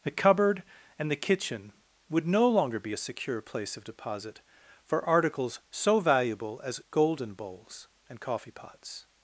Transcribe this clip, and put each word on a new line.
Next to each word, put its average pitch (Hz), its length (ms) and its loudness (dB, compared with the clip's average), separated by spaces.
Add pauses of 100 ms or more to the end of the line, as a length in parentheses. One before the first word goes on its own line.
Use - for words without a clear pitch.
The - 80 -4
cupboard 196 520 4 (340)
and 151 140 -4
the 147 40 2
kitchen 117 580 -2 (360)
would 160 180 0
no 208 200 4
longer 151 320 2
be 104 140 -6
a 101 60 -4
secure 117 440 -6
place - 360 -8
of 107 60 -18
deposit 107 580 -10 (440)
for 160 200 -2
articles 160 540 2 (100)
so 214 300 2
valuable 123 640 2
as 127 180 -8 (100)
golden 151 420 2
bowls 92 540 -14 (220)
and 123 100 -14
coffee 117 320 -6
pots. - 540 -18 (180)